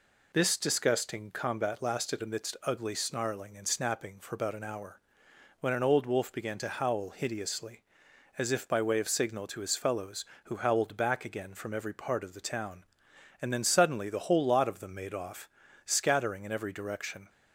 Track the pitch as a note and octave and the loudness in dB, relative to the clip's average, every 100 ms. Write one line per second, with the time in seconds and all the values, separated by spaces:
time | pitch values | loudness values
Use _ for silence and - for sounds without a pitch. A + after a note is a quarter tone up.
0 | _ _ _ D#3 F3 - D3 - C3 A#2 | _ _ _ 2 4 2 0 4 4 4
1 | - A2 G#2+ - B2+ A2+ G#2 A2+ B2 A#2 | 0 -8 -10 -4 -2 0 0 0 -2 -2
2 | - A#2 A2 A2 - - - A#2+ A2 G2+ | -2 -4 -2 -4 -4 -4 -4 -2 -2 -2
3 | - B2 A2+ G2+ G2+ G2+ G2+ - B2 A2+ | -4 -2 -2 -4 -10 -8 -4 -2 0 -2
4 | G2+ G2 - A2+ A2 G#2+ G#2+ G#2+ G2 - | -6 -14 -10 -2 -2 -2 -6 -6 -10 -14
5 | _ _ _ - - _ C3 B2+ C3 C#3+ | _ _ _ -20 -20 _ -2 2 6 6
6 | B2+ B2+ B2 - A2 G#2+ A2+ - B2+ A2 | 6 0 0 -4 -6 -6 -6 -2 0 0
7 | G2 - C3+ G#2+ F#2+ - A2+ A#2 _ _ | -4 -4 -4 -4 -6 -6 -8 -16 _ _
8 | - - _ - A#2+ B2+ - A2+ A2 A2 | -20 -20 _ -4 0 0 2 2 4 2
9 | G#2+ - A#2+ G#2+ G2 A#2 G2 - C3+ A#2 | 2 0 0 -2 -8 -8 -4 0 2 0
10 | F#2+ G2+ - - - G#2+ B2 A2+ G#2+ G#2+ | -4 -10 -12 -18 -10 0 4 4 2 0
11 | A#2 B2+ A#2+ G#2 F#2+ G2 A2+ G#2+ G#2 - | 2 2 -2 -10 -10 -10 -6 -4 -6 -8
12 | - A#2+ G2 F#2+ - A#2+ G#2+ F2+ _ _ | -2 -2 -2 -8 -6 -4 -6 -10 _ _
13 | _ - - - B2 B2 A#2+ - F3 B2 | _ -20 -20 -8 -2 0 4 6 6 4
14 | G2+ G#2 - E3+ C3 B2 B2+ - F#2+ F#2+ | -2 -4 4 4 6 6 4 -2 -12 -8
15 | G2 G2+ F2+ F2 - _ - - - - | -6 -6 -8 -10 -16 _ -20 -20 -2 2
16 | D3 C#3 A#2 F#2+ G#2 A2 G#2+ F#2+ G2+ G2+ | 4 4 2 -4 -4 -2 -2 -4 -4 -4
17 | - G2 G2+ _ _ | -6 -10 -16 _ _